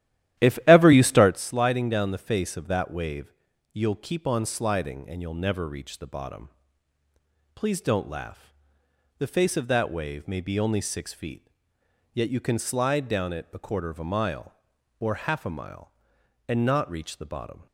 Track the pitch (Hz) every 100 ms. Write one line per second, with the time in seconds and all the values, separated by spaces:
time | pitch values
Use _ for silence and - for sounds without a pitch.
0 | _ _ _ _ 123 - - 170 165 135
1 | 127 127 98 - - 123 123 127 120 107
2 | 98 95 - 107 87 - 80 92 - 85
3 | 82 71 69 _ _ _ _ 107 110 98
4 | - 170 135 117 110 - 113 101 71 67
5 | 62 87 87 82 95 92 80 71 69 -
6 | 67 69 65 52 64 _ _ _ _ _
7 | _ _ _ _ _ - 214 190 - 104
8 | 67 73 58 - - _ _ _ _ _
9 | _ _ 139 - 180 170 123 120 107 82
10 | 73 73 85 95 87 98 107 107 - 92
11 | - - 82 - _ _ _ _ _ _
12 | _ 120 113 123 - 117 - 127 127 147
13 | 127 104 90 85 - - - 101 85 80
14 | 80 104 107 67 58 _ _ _ _ _
15 | 110 104 - 156 104 78 50 50 - _
16 | _ _ _ _ - 117 120 147 - 82
17 | 78 - 73 76 57 50 -